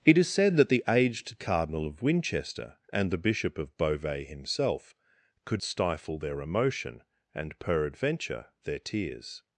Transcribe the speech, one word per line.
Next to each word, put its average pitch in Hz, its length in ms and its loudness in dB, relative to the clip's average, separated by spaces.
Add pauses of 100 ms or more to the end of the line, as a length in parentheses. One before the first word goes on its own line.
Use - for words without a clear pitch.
It 160 140 10
is 180 160 4
said 196 240 4
that 139 120 6
the 123 200 4
aged 120 480 2
Cardinal 80 480 -2
of 76 160 -8
Winchester 135 760 -2 (140)
and 98 200 0
the 90 80 0
Bishop 95 400 0
of 76 180 -8
Beauvais 76 460 -2
himself 71 720 -4 (500)
could 101 160 -4
stifle 82 580 -4
their 73 240 -6
emotion 90 640 -4 (320)
and, 78 240 -8
peradventure, 78 880 -2 (160)
their 73 160 -6
tears. 71 640 -6 (160)